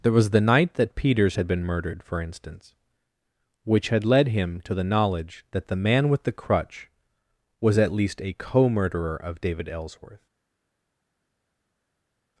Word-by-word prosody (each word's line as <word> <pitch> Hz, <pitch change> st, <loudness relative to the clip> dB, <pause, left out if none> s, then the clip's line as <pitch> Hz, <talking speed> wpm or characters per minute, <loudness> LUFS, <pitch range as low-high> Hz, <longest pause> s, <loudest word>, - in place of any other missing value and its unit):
There 115 Hz, -, +4 dB
was 115 Hz, -3 st, +4 dB
the 110 Hz, -, +5 dB
night 140 Hz, +11 st, +4 dB
that -, -, 0 dB
Peters 110 Hz, -, +2 dB
had 90 Hz, -, -1 dB
been 90 Hz, 0 st, -2 dB
murdered, 85 Hz, -1 st, -5 dB
for 85 Hz, -1 st, -6 dB
instance, 85 Hz, +2 st, -14 dB, 0.9 s
which 110 Hz, -1 st, +2 dB
had 110 Hz, -2 st, +1 dB
led 130 Hz, +3 st, +5 dB
him 90 Hz, -5 st, -3 dB
to 90 Hz, -, -6 dB
the 95 Hz, 0 st, -3 dB
knowledge 95 Hz, -4 st, -1 dB
that 95 Hz, -4 st, -6 dB
the 95 Hz, -, -4 dB
Man 120 Hz, +9 st, +3 dB
With 140 Hz, -1 st, +1 dB
The 120 Hz, -, -1 dB
Crutch -, -, -3 dB, 0.7 s
was 110 Hz, -1 st, +3 dB
at 110 Hz, -1 st, +4 dB
least 100 Hz, -1 st, -3 dB
a 95 Hz, -1 st, -7 dB
co 130 Hz, +5 st, +2 dB
murderer 85 Hz, -7 st, -2 dB
of 85 Hz, -1 st, -11 dB
David 85 Hz, -4 st, -5 dB
Ellsworth. 80 Hz, -1 st, -13 dB
100 Hz, 160 wpm, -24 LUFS, 85-115 Hz, 0.9 s, the